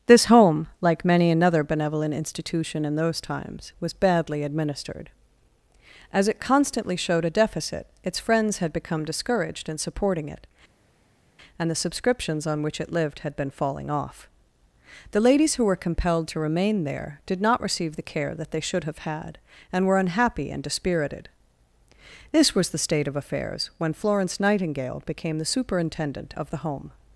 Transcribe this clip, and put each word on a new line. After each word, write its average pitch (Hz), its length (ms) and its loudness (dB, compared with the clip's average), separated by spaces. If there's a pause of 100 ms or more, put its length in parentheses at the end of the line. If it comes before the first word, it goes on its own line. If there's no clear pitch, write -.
This 240 180 10
home, 175 420 8 (140)
like 170 240 2
many 175 240 6
another 165 340 4
benevolent 151 500 -2
institution 156 720 -4
in 147 100 -2
those 160 260 -2
times, - 580 -10
was 170 140 -6
badly 165 500 2
administered. 147 680 -6 (1000)
As 196 160 2
it - 120 -2
constantly 254 560 0
showed 170 280 0
a 170 60 0
deficit, 175 580 -2 (160)
its - 160 -6
friends 220 380 0
had 165 160 -4
become 160 320 -4
discouraged 160 640 -4
in 156 80 -8
supporting 170 500 -2
it, - 200 -16 (1120)
and 165 120 -2
the 160 60 -2
subscriptions 170 680 -2
on 151 160 -2
which 151 180 -4
it 165 120 -6
lived 165 280 -2
had 143 160 -8
been 139 160 -4
falling 139 380 -4
off. 139 380 -6 (840)
The 208 80 2
ladies 277 340 6
who 247 100 0
were 190 120 4
compelled 165 540 0
to 160 100 -6
remain 175 440 0
there 143 420 -8
did 185 140 -4
not 220 220 2
receive 165 340 -4
the - 60 -10
care 143 320 -4
that 156 160 -10
they 160 100 -4
should 170 240 -4
have 147 160 -8
had, 160 380 -8 (340)
and 190 140 2
were 190 140 4
unhappy 190 500 0
and 139 120 -6
dispirited. 151 680 -4 (1000)
This 302 240 4
was 185 140 2
the 156 100 -4
state 147 260 0
of 143 100 -6
affairs - 640 -6
when 160 160 -2
Florence 202 460 0
Nightingale 170 680 -2
became 160 320 -6
the 156 80 -4
Superintendent 165 880 -4
of - 160 -8
the 147 80 -6
Home. 143 340 -8 (240)